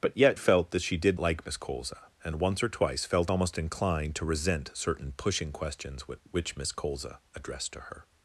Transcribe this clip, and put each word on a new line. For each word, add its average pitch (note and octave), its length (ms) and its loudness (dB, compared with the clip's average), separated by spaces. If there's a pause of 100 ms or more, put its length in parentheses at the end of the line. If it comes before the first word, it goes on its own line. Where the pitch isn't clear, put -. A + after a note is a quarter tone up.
But - 160 0
yet C3 220 6
felt F2+ 360 6
that F2+ 100 2
she - 160 -2
did F#2 220 4
like E2+ 260 0
Miss - 120 -6
Colza, - 400 -8 (260)
and D#2+ 160 -4
once F#2+ 220 2
or A#2+ 80 0
twice D2+ 360 0
felt F2 260 2
almost F#2 300 2
inclined D#2 580 0
to E2 80 -4
resent D#2 480 0
certain - 440 -4
pushing E2 360 -2
questions C2+ 500 -8 (280)
which - 260 -2
Miss C#2 160 -4
Colza C#2 460 -6 (160)
addressed C2+ 380 -8
to - 80 -12
her. - 260 -16 (180)